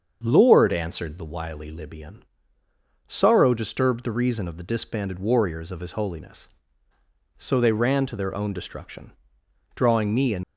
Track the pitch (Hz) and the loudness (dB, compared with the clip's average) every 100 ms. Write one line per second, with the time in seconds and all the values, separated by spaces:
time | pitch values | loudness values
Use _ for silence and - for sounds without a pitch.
0 | _ _ 113 147 254 175 107 87 82 - | _ _ 2 6 8 8 6 2 -2 -4
1 | 82 80 80 82 82 78 78 78 76 80 | -8 -8 -8 -6 -8 -8 -10 -10 -12 -12
2 | 85 104 _ _ _ _ _ _ _ _ | -14 -18 _ _ _ _ _ _ _ _
3 | _ - 202 226 135 117 110 - 131 120 | _ 2 4 6 4 2 -2 0 0 0
4 | 120 110 123 110 87 82 87 113 - 107 | -4 -2 -2 -2 -6 -8 -6 -6 -4 -6
5 | 98 92 101 123 98 80 82 87 87 - | -6 -4 0 2 2 -4 -8 -10 -8 -6
6 | 104 82 - - - _ _ _ _ _ | -6 -6 -12 -20 -20 _ _ _ _ _
7 | _ _ _ _ - 127 120 110 120 139 | _ _ _ _ -2 2 2 2 2 0
8 | 131 98 95 71 104 90 - 71 - - | -2 -4 -6 -4 -4 -6 -10 -14 -14 -18
9 | - _ _ _ _ _ _ - 123 113 | -18 _ _ _ _ _ _ 0 2 2
10 | 104 117 139 92 92 | 2 0 0 -2 -6